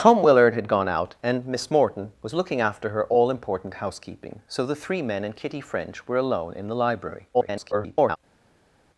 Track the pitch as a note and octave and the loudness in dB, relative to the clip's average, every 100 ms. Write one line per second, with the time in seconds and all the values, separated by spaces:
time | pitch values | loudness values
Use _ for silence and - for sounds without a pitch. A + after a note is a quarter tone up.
0 | A3 A#3 D#3 B2+ A#2+ A2+ G2+ G#2 F#2+ E2+ | 8 8 8 8 6 4 0 0 2 -2
1 | F2+ - A#2+ B2 B2+ B2+ - D3+ A2+ G2+ | -4 -4 -2 -2 -4 -8 0 2 2 0
2 | G2+ _ A2 D#3+ F3+ C3+ A2 G#2 A2 G#2+ | -12 _ -6 -6 -4 0 -2 -2 -4 -4
3 | - A#2+ B2 B2+ - F#2 G2 - G2+ - | 2 2 2 0 -4 -6 -6 -8 -8 -8
4 | - F2+ - - _ - B2+ D3 - F#3+ | -18 -16 -16 -18 _ -6 -4 -6 -6 -4
5 | B2+ G2+ G#2 - D3 D3 - G2 E2 - | -4 -4 -6 -8 -10 -10 -6 -6 -6 -12
6 | - B2 C3 G2+ E2 - G#2 A#2+ A#2+ A2 | -4 -2 0 -2 -4 -10 -8 -2 -2 -2
7 | D#2 - - B2 B2 G2+ - G#2 G#2 - | -8 -14 -2 -2 0 -6 -4 -6 -2 0
8 | B2 D#2+ _ _ _ _ _ _ _ | 2 0 _ _ _ _ _ _ _